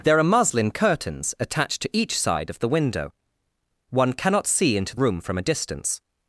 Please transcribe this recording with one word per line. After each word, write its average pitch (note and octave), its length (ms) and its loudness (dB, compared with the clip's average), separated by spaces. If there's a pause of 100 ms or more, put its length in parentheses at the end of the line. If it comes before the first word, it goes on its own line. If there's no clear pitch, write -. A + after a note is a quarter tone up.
"There D#3 140 6
are D#3 60 4
muslin D#3+ 480 2
curtains F#2+ 680 -2
attached - 420 -2
to - 120 -6
each A3 260 -2
side D#2+ 300 -2
of E2+ 100 -12
the A#2 80 0
window. A#2+ 440 -2 (800)
One B2+ 240 2
cannot F#3+ 340 0
see C3 300 2
into F#2+ 180 -4
room A#2 240 0
from F#2 180 -4
a F#2 40 -4
distance." - 580 -4 (300)